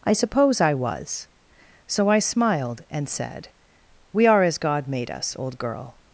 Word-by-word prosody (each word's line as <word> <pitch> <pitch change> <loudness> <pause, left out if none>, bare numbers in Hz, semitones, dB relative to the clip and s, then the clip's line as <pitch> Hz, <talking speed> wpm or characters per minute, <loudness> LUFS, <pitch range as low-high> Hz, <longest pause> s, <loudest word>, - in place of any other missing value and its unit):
I 210 - +3
suppose 245 +3 +3
I 160 -4 +4
was. 125 -4 -5 0.6
So 205 0 +1
I 215 0 +6
smiled 200 - 0
and 150 -2 -5
said: - - -7 0.6
"We 220 +4 +4
are 215 -4 +7
as 170 -4 +2
God 145 -3 -2
made 125 -3 -5
us, - - -5
old 130 -1 -8
girl." 115 -2 -8
160 Hz, 165 wpm, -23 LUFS, 130-215 Hz, 0.6 s, are